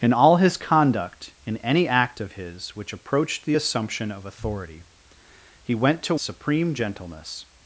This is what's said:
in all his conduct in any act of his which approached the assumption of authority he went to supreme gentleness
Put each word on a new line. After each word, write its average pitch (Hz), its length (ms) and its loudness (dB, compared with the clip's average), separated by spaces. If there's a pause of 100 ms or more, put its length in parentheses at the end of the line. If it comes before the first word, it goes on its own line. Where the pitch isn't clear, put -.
in 120 120 4
all 143 240 8
his 180 200 4
conduct 123 720 0 (140)
in 113 120 -6
any 156 300 2
act 123 320 2
of 101 120 -6
his 90 380 -12
which 104 220 -12
approached - 540 -2
the 151 100 0
assumption 113 600 -2
of 98 120 -14
authority 95 600 -8 (760)
he 123 140 -2
went 139 280 2
to 170 160 0
supreme 156 560 -2
gentleness 98 720 -8 (200)